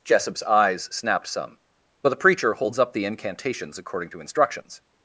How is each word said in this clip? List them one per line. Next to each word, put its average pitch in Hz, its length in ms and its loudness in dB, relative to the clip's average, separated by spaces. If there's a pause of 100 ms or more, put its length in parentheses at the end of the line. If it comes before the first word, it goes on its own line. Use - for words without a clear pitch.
Jessup's 107 400 2
eyes 104 480 4
snapped 104 360 -2
some; 64 320 -10 (440)
but 143 80 2
the 131 60 -4
preacher 165 380 2
holds 120 240 -4
up 123 140 2
the 104 120 -2
incantations 101 720 -8
according 85 320 -10
to 85 120 -16
instructions. - 640 -2 (220)